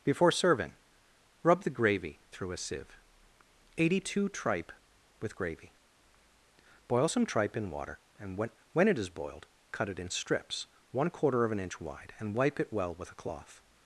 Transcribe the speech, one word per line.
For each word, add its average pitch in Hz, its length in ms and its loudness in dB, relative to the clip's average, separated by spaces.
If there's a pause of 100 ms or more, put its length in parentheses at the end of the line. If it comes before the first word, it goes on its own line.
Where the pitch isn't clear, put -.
Before 160 280 6
serving 117 420 2 (680)
rub 180 200 6
the 147 120 -2
gravy 101 460 2 (100)
through 92 200 -6
a 90 60 -6
sieve. - 400 -8 (800)
Eighty 165 340 2
two 202 180 0
TRIPE 95 420 -2 (500)
WITH 110 160 -8
GRAVY 85 380 -6 (1120)
Boil 127 220 4
some 240 180 2
tripe 104 320 0
in 104 140 -4
water 73 280 -8 (200)
and 95 180 -8
when 113 140 -2 (220)
when 175 140 4
it 180 120 2
is 92 100 -4
boiled, 76 380 -10 (240)
cut 104 180 -4
it 92 100 -6
in 90 120 -8
strips, - 560 -4 (240)
one 143 180 0
quarter 127 360 2
of 110 60 0
an 104 80 -2
inch 92 220 -8
wide 73 380 -10
and 107 160 -6
wipe 131 240 2
it 156 120 -2
well 90 220 -2
with 85 180 -10
a - 40 -20
cloth. - 480 -12 (220)